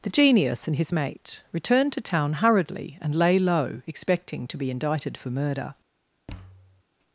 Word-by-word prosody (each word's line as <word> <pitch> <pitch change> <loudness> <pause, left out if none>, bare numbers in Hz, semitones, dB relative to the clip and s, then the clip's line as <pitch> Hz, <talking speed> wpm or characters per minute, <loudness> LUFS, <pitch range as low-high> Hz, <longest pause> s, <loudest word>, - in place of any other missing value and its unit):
The 205 - -4
Genius 205 - +4
and 155 -3 -1
his 165 +2 -1
mate 145 -4 -4
returned 250 - +2
to - - -5
town 155 -7 -1
hurriedly, 195 -5 +1
and 150 -3 -3
lay 170 +3 +4
low, 170 -10 0
expecting 175 -4 -3
to - - -7
be 135 -2 -4
indicted 150 +3 -3
for 130 - -10
murder. 140 +2 -4
160 Hz, 150 wpm, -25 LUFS, 140-185 Hz, -, Genius